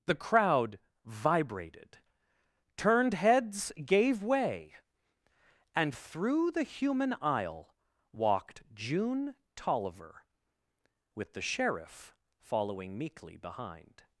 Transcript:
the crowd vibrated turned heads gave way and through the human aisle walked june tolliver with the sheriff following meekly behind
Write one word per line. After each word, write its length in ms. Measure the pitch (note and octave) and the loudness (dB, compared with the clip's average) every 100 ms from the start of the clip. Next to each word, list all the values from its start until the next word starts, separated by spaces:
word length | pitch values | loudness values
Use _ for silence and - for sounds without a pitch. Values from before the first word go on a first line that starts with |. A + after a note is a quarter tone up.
| - | 0
the 80 | |
crowd 640 | E3+ - A3+ G3 C#3+ A2+ G#2 _ _ | -2 4 4 6 4 2 -6 _ _
vibrated 920 | A#2 A2 D3+ E3 C#3+ G2 E2 - - - _ _ _ _ _ _ _ | -16 0 2 2 0 -6 -10 -16 -20 -20 _ _ _ _ _ _ _
turned 380 | - G3 A3+ B3+ | 0 2 4 2
heads 580 | F#3+ G3+ B3+ A3+ G3+ - - | 2 4 4 2 -8 -8 -10
gave 380 | C#3 G3 B3+ A3+ | 2 4 4 2
way 500 | G3+ C4+ G#3+ F#2 D#2 - _ _ _ _ _ _ _ _ _ | 0 0 0 -4 -10 -20 _ _ _ _ _ _ _ _ _
and 200 | D#3+ D#3 | 0 0
through 560 | - - D#3 G#3+ D4+ E4+ | -2 -12 -4 0 2 0
the 120 | E4 | -2
human 500 | C#4 - C#4 C4 C4+ A#3 | -4 -2 -2 0 -2 0
aisle 540 | D3+ B2+ F2+ D#2+ - _ _ _ _ | 0 0 -2 -6 -16 _ _ _ _
walked 520 | G#2 A2 F#2+ - - - | -2 2 2 0 -20 -20
june 600 | G#2+ A2 E3 A3+ C4 C#4+ - _ | -12 -4 -2 0 -2 -4 -10 _
tolliver 680 | - - C3+ G2 D#2+ D#2+ - _ _ _ _ _ _ _ _ _ | -8 -2 -2 -2 -8 -20 -20 _ _ _ _ _ _ _ _ _
with 200 | - G2+ | -10 -8
the 80 | G2 | -6
sheriff 720 | F2 - B3+ F#2+ D#2+ - - _ _ _ | -4 0 0 -2 -8 -18 -20 _ _ _
following 580 | - A2+ G#2 F#2+ F#2 G2 | -4 -2 -2 -4 -8 -8
meekly 400 | D#3 - E2 E2+ | -10 -12 -18 -14
behind 680 | F2 - A2 E2 D#2 - _ _ | -12 -10 -12 -14 -20 -20 _ _